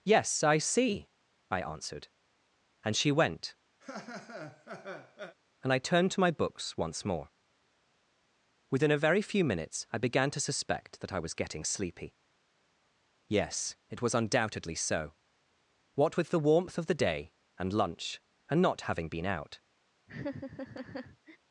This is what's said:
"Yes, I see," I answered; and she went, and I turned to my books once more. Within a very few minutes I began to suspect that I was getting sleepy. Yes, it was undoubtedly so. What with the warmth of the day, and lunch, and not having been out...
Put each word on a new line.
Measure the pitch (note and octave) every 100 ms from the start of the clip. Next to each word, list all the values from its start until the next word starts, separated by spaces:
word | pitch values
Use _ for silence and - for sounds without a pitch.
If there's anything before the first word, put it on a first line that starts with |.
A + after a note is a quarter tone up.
"Yes, | - G#3 B2 -
I | D3+ D#3
see," | - - B3+ F2+ - _ _ _ _
I | F#2
answered; | D2 D2+ - D2 - _ _ _ _ _ _ _
and | A2
she | A2 D3+
went, | C#3+ C#3 D#2+ - - _ _ - B3 A#3 A#3 - A3+ D3+ - A#3 G#3 G3 D#3+ C3 - F3+ _ _ _
and | C3
I | C3
turned | - F3 F3+
to | -
my | F3+
books | D#3 F#2+ - - -
once | E2 -
more. | G#2 E2 D2 _ _ _ _ _ _ _ _ _ _ _ _ _ _
Within | C3+ D3+
a | D3+
very | D#3 F#3+
few | G3+ G#3
minutes | D#3+ F2 D#2 - -
I | A2
began | A#2+ C#3 C#3
to | C#3+
suspect | - - - F2+ - -
that | F#2+
I | F#2+
was | E2
getting | - F#2+ D#2
sleepy. | D#2 - F#2 - D2+ _ _ _ _ _ _ _ _ _ _ _ _
Yes, | G#2 D#2+ - - - _
it | G#2
was | A#2+
undoubtedly | A#2+ A2 C3 G#2+ G2+ E2+
so. | D#2+ - F#2 D#2 _ _ _ _ _ _ _ _
What | - D#3 -
with | E3
the | F3
warmth | D3 D#3+ F#3 -
of | E3
the |
day, | D#3+ G#2 D2 D2+ _ _ -
and | F#2
lunch, | G#2 F#2 E2 - - _ _ -
and | D3+
not | F3+ -
having | - F#2 D#2+
been | E2 F#2
out... | F2 D2 - _ _ _ _ _ - C#4+ C4+ C4+ - C4+ C4 B3+ A#3+ C4 - - - _